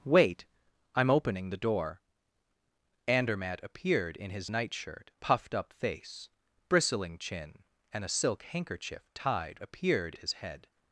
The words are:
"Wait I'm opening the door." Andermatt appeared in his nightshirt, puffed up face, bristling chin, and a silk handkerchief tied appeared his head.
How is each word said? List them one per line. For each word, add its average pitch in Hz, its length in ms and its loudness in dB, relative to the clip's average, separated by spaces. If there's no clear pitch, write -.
"Wait 139 420 6
I'm 131 160 6
opening 95 400 2
the 95 120 -4
door." 87 380 0
Andermatt 104 560 0
appeared 101 540 -2
in 95 140 -8
his 98 180 -8
nightshirt, - 720 -6
puffed - 340 2
up - 180 -4
face, - 560 -8
bristling 98 500 0
chin, 80 440 -10
and 107 100 -6
a 92 120 -4
silk 113 280 0
handkerchief - 720 -8
tied 95 480 -4
appeared 98 560 -2
his - 160 -8
head. 80 340 -12